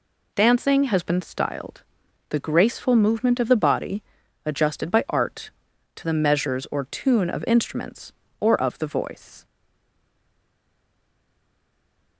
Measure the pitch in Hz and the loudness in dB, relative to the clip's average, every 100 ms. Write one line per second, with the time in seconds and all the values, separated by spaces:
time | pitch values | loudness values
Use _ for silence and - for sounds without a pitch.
0 | _ _ _ - 226 240 269 277 269 196 | _ _ _ 2 4 4 2 2 2 0
1 | - 180 - - - - - - _ _ | 0 -4 -4 -6 -4 -4 -12 -16 _ _
2 | _ _ _ 151 - 156 226 - - 240 | _ _ _ -6 0 2 2 0 2 4
3 | 208 226 247 247 233 240 151 127 76 202 | 2 2 0 0 2 2 4 2 -2 -8
4 | _ _ _ _ 151 143 151 - 170 220 | _ _ _ _ -6 0 0 0 0 0
5 | - 143 120 - - _ _ _ _ - | 0 -2 -2 -6 -18 _ _ _ _ -10
6 | 165 160 151 147 147 127 - 143 135 - | -4 0 2 2 0 -4 -4 -6 -6 -4
7 | 269 240 175 151 160 233 - 120 - - | 0 2 0 -2 2 2 0 -6 -8 -12
8 | - _ _ _ 220 226 131 - 147 131 | -20 _ _ _ 0 2 0 -4 -4 -4
9 | - - - - _ _ _ _ _ _ | -6 -10 -18 -20 _ _ _ _ _ _
10 | _ _ _ _ _ _ _ _ _ _ | _ _ _ _ _ _ _ _ _ _
11 | _ _ _ _ _ _ _ _ _ _ | _ _ _ _ _ _ _ _ _ _
12 | _ | _